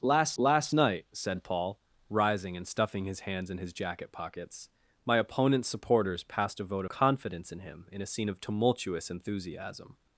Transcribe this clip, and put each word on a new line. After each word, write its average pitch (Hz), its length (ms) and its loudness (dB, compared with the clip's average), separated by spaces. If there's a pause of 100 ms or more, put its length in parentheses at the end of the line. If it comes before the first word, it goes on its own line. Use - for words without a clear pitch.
"Last 147 360 4
last 143 360 4
night," 139 400 4
said 92 300 -4
Paul, 92 360 -2 (300)
rising 104 480 2
and 90 100 -10
stuffing 104 380 0
his 95 160 -6
hands 95 280 -6
in 95 80 -6
his 90 160 -8
jacket 87 380 -6
pockets, - 580 -12 (360)
"my 117 120 4
opponent's 131 520 2
supporters 101 540 2
passed - 380 -2
a - 20 -4
vote 98 260 -4
confidence 113 640 0
in 87 100 -10
him 85 300 -16
in 98 100 -8
a 95 60 -6
scene 107 220 -2
of 95 100 -4
tumultuous 104 680 0
enthusiasm." 90 880 -8 (200)